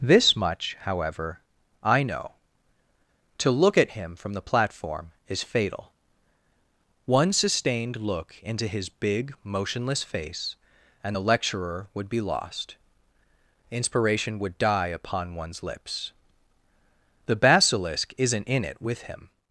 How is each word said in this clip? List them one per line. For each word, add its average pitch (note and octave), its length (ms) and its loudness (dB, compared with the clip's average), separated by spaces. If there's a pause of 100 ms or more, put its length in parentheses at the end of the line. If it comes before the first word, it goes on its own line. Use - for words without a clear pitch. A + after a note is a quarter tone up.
This E3 320 8
much, F2+ 460 -2
however, E2 600 -4 (420)
I A#2 180 4
know: G#2 300 -6 (1040)
to C3+ 140 2
look E3+ 260 4
at D3 140 4
him E2+ 240 -10
from G2+ 180 -10
the G2 80 -6
platform E2+ 720 -2 (160)
is F#2+ 160 -4
fatal. - 480 -2 (1120)
One C#3 260 4
sustained B2 680 -2
look G2+ 440 -4
into A2+ 260 -4
his F#2+ 220 -6
big, A2 540 -2
motionless G2+ 580 -4
face - 540 -8 (480)
and G2+ 140 -4
the G2 40 -2
lecturer F#2+ 760 0
would G2+ 160 -6
be A#2 100 0
lost; - 560 -6 (920)
inspiration A2 680 0
would G2 220 -4
die G2+ 300 2
upon F2 460 -6
one's E2 280 -10
lips - 480 -8 (1120)
the A#2 100 0
basilisk G#2+ 840 4
isn't A#2 280 0
in C3 160 0
it C#2+ 200 -8
with A#2 220 -6
him. - 260 -14 (200)